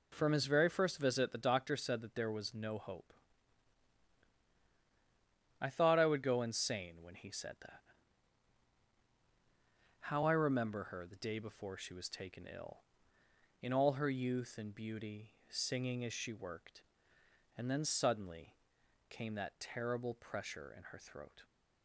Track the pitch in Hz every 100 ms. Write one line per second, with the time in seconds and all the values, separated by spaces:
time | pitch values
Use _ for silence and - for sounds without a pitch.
0 | _ - 151 151 135 147 170 - 185 -
1 | 139 127 123 117 123 127 - 143 - 120
2 | 113 - 113 107 101 110 110 110 - 90
3 | - - _ _ _ _ _ _ _ _
4 | _ _ _ _ _ _ _ _ _ _
5 | _ _ _ _ _ _ 135 - 165 165
6 | 160 147 131 123 117 113 - 110 90 82
7 | 85 92 95 - - - - - _ _
8 | _ _ _ _ _ _ _ _ _ _
9 | _ _ _ _ _ _ _ _ _ _
10 | - 147 156 160 151 131 113 104 95 90
11 | 87 98 113 110 107 - 101 95 - 90
12 | 90 - 92 - - 92 - - _ _
13 | _ _ _ _ _ _ 123 131 143 135
14 | 143 131 123 127 120 - 107 107 110 110
15 | 107 104 110 _ _ - - 127 127 123
16 | 120 - - 104 90 82 - - _ _
17 | _ _ _ _ _ - 123 139 156 -
18 | 131 110 95 82 - _ _ _ _ _
19 | _ - 113 104 95 _ - 123 120 120
20 | 123 117 - 104 - - 69 57 - -
21 | - - 73 - - _ _ _